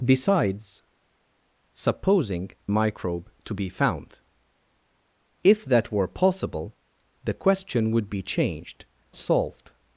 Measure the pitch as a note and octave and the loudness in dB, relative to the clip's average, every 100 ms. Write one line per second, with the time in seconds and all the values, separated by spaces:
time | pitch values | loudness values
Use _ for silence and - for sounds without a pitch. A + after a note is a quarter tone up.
0 | B2 C3 - F#3+ G#2+ G2 - - _ _ | 4 2 4 2 2 -2 -10 -12 _ _
1 | _ _ _ _ _ _ _ - - - | _ _ _ _ _ _ _ -4 -2 0
2 | - G3 G#2+ F2 F2+ - - G#2 A2 - | 2 2 2 -4 -6 -10 -2 0 0 -2
3 | F2+ F2 - _ - F#2+ F#2+ - C#3 D#2+ | -4 -4 -8 _ -8 -6 -6 0 0 0
4 | - - _ _ _ _ _ _ _ _ | -10 -20 _ _ _ _ _ _ _ _
5 | _ _ _ _ - G#3+ C#3 A#2+ - G#2 | _ _ _ _ 4 4 4 0 2 -2
6 | F#2 - F#3+ F3+ - D#2 F#2 _ _ _ | -2 2 0 2 -6 -6 -8 _ _ _
7 | _ _ - G2+ - F#3+ - B2 A2 A#2 | _ _ -6 0 2 0 0 0 2 0
8 | G#2 G2 - - D3 D3+ - - - _ | -2 -6 -4 -2 -2 -4 -12 -20 -20 _
9 | _ - - D3 D#2 - - _ _ | _ -10 0 0 0 -8 -20 _ _